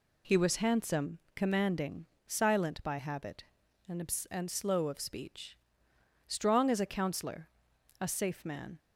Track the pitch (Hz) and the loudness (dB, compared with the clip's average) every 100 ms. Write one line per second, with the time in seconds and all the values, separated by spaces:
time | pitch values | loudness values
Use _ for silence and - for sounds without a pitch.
0 | _ _ - 190 175 - 226 233 - 160 | _ _ 2 4 4 2 2 2 2 0
1 | 147 165 _ - 196 196 196 165 143 165 | 0 -8 _ -2 0 2 2 0 -4 -6
2 | 165 _ - - 220 214 165 - 156 143 | -14 _ -8 2 4 4 2 -2 -4 -4
3 | 147 143 104 - - _ _ _ - 170 | -4 -6 -6 -12 -20 _ _ _ -8 -6
4 | 170 - - 185 180 - 196 185 151 139 | -4 -6 -4 -6 -4 -4 0 2 0 -4
5 | - - - - - - _ _ _ _ | -8 -8 -10 -14 -16 -18 _ _ _ _
6 | _ _ _ - 214 226 269 220 196 - | _ _ _ 0 4 6 6 2 0 0
7 | 190 170 147 - 160 _ _ _ _ _ | -2 -2 -6 -10 -16 _ _ _ _ _
8 | 185 - 196 180 165 143 - 170 _ | -4 0 -2 -2 -8 -8 -10 -14 _